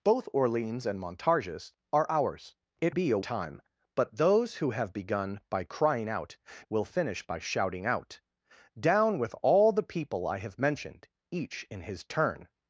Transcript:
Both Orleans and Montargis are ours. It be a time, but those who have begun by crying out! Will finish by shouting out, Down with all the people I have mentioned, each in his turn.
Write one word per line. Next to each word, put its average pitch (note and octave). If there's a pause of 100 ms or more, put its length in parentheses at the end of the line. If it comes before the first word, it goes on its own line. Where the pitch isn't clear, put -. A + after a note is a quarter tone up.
Both A#3
Orleans A#2+
and G2+
Montargis F#2 (200)
are D3+
ours. B2 (260)
It E3+
be F3
a G#2+
time, F#2 (360)
but A#2+
those G#3
who D3
have A2
begun G2+ (100)
by F#2+
crying B2
out! G2 (320)
Will G#2+
finish C3+
by E2+
shouting F#2
out, - (580)
Down G3+
with A#2
all G3+
the G#3
people G#2+
I F#2
have G2+
mentioned, - (240)
each -
in G2+
his F2+
turn. - (220)